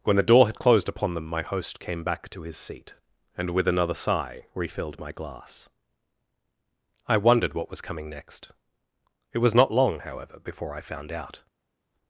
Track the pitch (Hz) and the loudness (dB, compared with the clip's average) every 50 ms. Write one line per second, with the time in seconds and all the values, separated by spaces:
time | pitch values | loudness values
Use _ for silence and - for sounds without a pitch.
0 | _ 107 98 98 92 - 117 127 120 110 110 - - 123 117 104 - - - - | _ 4 2 4 6 8 8 8 8 6 4 2 4 6 6 6 4 0 -4 -4
1 | 104 90 87 82 80 80 82 82 78 - 101 95 87 - - - - - 87 82 | -4 -2 -2 -6 -6 -4 -6 -6 -4 -4 -6 -6 -6 -8 -12 -12 -10 -8 -8 -4
2 | 82 87 85 - - - - 95 80 82 78 - - - 76 62 _ - - _ | -4 -4 -6 -6 -8 -16 -16 -12 -12 -10 -6 -6 -6 -8 -8 -12 _ -20 -20 _
3 | _ _ _ _ _ _ _ - 90 87 87 92 87 90 90 90 87 85 82 - | _ _ _ _ _ _ _ -6 -6 0 0 2 2 2 2 2 0 0 0 0
4 | - - 95 82 71 64 60 62 - _ _ 92 87 82 - - 85 78 76 - | 0 0 0 -2 -2 -6 -12 -16 -20 _ _ -6 -6 -6 -6 -8 -8 -8 -8 -10
5 | 78 76 73 - 80 73 65 58 - - - - - _ _ _ _ _ _ _ | -12 -12 -10 -10 -10 -10 -10 -14 -14 -12 -12 -12 -14 _ _ _ _ _ _ _
6 | _ _ _ _ _ _ _ _ _ _ _ _ _ _ _ _ _ _ _ _ | _ _ _ _ _ _ _ _ _ _ _ _ _ _ _ _ _ _ _ _
7 | _ - 117 104 98 117 101 90 87 80 80 85 82 _ 92 - - - 92 78 | _ 0 0 4 6 6 4 4 2 -2 -4 -6 -6 _ -8 -10 -8 -8 -8 -8
8 | 76 76 76 71 - - - - - - _ _ _ _ _ _ _ _ _ _ | -8 -10 -12 -14 -14 -14 -14 -14 -14 -16 _ _ _ _ _ _ _ _ _ _
9 | _ _ _ _ _ _ - 120 117 120 113 120 135 - 107 120 135 107 82 73 | _ _ _ _ _ _ -2 2 2 6 6 6 6 6 4 2 2 2 0 -4
10 | - 80 67 67 67 - - - _ 90 - - 85 76 73 76 - - - 71 | -8 -10 -12 -12 -12 -14 -18 -14 _ -14 -12 -10 -10 -10 -10 -12 -10 -10 -12 -12
11 | 76 76 76 73 73 - - - _ _ _ _ _ _ _ _ _ _ _ _ | -10 -10 -10 -10 -10 -12 -16 -20 _ _ _ _ _ _ _ _ _ _ _ _
12 | _ | _